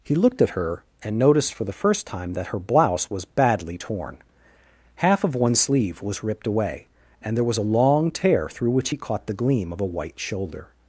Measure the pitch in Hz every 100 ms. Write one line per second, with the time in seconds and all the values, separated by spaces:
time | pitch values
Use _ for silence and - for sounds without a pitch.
0 | - 147 240 254 107 - 82 85 _ _
1 | 104 110 135 151 - - 98 - 202 208
2 | - 92 87 87 98 101 92 131 143 87
3 | - 98 - - 127 104 82 87 - 104
4 | 71 - _ _ _ _ _ _ _ -
5 | 175 196 185 127 120 117 - 139 101 82
6 | 101 101 110 104 113 107 98 69 - _
7 | _ _ 107 113 120 113 104 113 131 147
8 | 165 - 190 123 76 - 120 127 127 143
9 | - 107 - 101 123 131 85 85 95 85
10 | 78 - - 98 95 76 - _